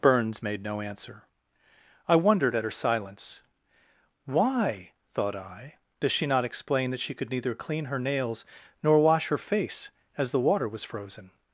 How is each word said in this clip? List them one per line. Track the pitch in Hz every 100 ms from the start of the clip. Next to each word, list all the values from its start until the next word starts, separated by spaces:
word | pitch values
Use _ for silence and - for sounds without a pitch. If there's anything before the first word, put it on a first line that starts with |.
Burns | 139 127 113 110
made | 107 104
no | 104 104
answer: | 104 101 - 107 _ _ _ _ _ _ _ _ -
I | 170
wondered | 185 208 131 113
at |
her | 110
silence. | - 123 117 98 98 - - _ _ _ _ _ _ _ _ -
"Why," | 143 233 262 175 101 90 _ _
thought | - 101 98
I, | 92 92 135 _ _ _
"does | 143
she | - 147
not | 135
explain | 123 - - 135 131
that | 127
she | -
could | 135 123
neither | 127 123
clean | 113 - 156 139
her | 131
nails | 127 139 123 113 - - - _
nor | 151 156
wash | 156 160 -
her | 147
face, | - 214 127 - - _ _ -
as | 131
the | 135
water | 131 196 117
was | 107
frozen?" | - 107 101 - 92 _ _